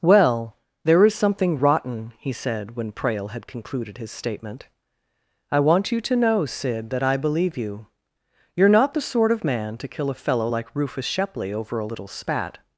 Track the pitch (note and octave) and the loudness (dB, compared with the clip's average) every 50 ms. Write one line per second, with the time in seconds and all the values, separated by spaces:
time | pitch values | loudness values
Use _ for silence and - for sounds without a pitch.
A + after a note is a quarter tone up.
0 | - E3 G3 G#3 F3 C3 A#2 A#2 A#2 A2 _ _ _ _ _ _ _ D#3+ E3 F3 | 6 6 6 8 6 6 2 0 -4 -8 _ _ _ _ _ _ _ 4 6 6
1 | G3+ A3 G#3 - G#3+ G3+ G3 - F#3+ F3+ D#3+ B2+ C#3 C#3+ D3+ D3+ - C3 B2 A2 | 6 6 4 2 0 0 2 2 0 0 2 2 2 2 2 2 -2 -6 -8 -8
2 | A2 A#2 - _ - C#3 A#2+ - - B2+ A2+ G#2+ G#2 G#2 A#2 A#2+ A2+ A2 G#2 - | -8 -10 -14 _ -8 -8 -6 -4 -4 -4 -4 -4 -6 -8 -8 -6 -6 -6 -6 -2
3 | - B2+ A2 G#2 G2 G#2 G#2 A#2+ G#2+ - - B2 G#2+ - - B2+ A2+ G#2 G2 - | -2 -2 -2 -2 -4 -6 -8 -10 -12 -10 -12 -12 -10 -6 -6 -6 -6 -6 -8 -10
4 | A#2 G#2+ - - - A#2+ G#2+ - - G#2+ G#2+ C3+ - _ _ _ _ _ _ _ | -12 -12 -12 -6 -6 -6 -6 -4 -8 -10 -10 -12 -14 _ _ _ _ _ _ _
5 | _ _ _ _ _ _ _ _ _ _ C#3 D3 C#3+ D3+ E3 F#3+ G3 - A#3 A#3 | _ _ _ _ _ _ _ _ _ _ 0 2 4 4 4 2 2 0 -4 -4
6 | A3 - B3+ A#3+ A#3+ A3+ A3+ G#3+ D#3+ C3 - - - C3 A#2 A2+ A2 A2 B2+ B2+ | -2 0 0 2 2 2 2 0 -2 -4 -6 -6 -4 -4 -4 -4 -4 -4 -4 -2
7 | C3 C3 C3+ C3+ C3+ D3+ D3+ E3 F3+ F3+ - B2+ A2+ G#2 G2+ G#2 A2 _ _ _ | 0 0 0 0 0 0 0 0 -2 -2 -2 -4 -6 -6 -6 -10 -14 _ _ _
8 | _ _ _ _ _ _ _ _ _ _ _ F3 F#3+ G3+ G#3 G#3+ B3+ C#4+ - D4+ | _ _ _ _ _ _ _ _ _ _ _ 4 6 6 8 6 4 4 0 -4
9 | - - - A#3+ A3 G#3+ A#3 G#3+ - D3+ B2+ A2+ G#2+ G#2+ G#2+ A2+ - C3 - - | -6 -2 0 2 2 2 2 0 0 -2 -2 0 -2 -4 -6 -8 -10 -10 -6 -4
10 | D3 C#3 C3 - - - C3 A#2+ A2 A#2 A#2 A2+ A#2 - _ C#3+ D3 C3+ - C3+ | -4 -4 -4 -4 -2 0 0 2 0 0 0 -2 -4 -4 _ -4 -4 -4 -4 -6
11 | B2+ - - - G3 G3 _ B2+ G2 F#2+ G#2 A2 A2 - B2 A2+ G#2+ G#2+ A2+ G2+ | -6 -4 -2 -2 -4 -4 _ -6 -6 -4 -4 -6 -4 -4 -4 -4 -4 -4 -6 -8
12 | G2 G2 - - - - D3+ B2 F#2 E2+ - - _ _ _ | -10 -12 -14 -10 -6 -4 -2 -2 -4 -6 -8 -16 _ _ _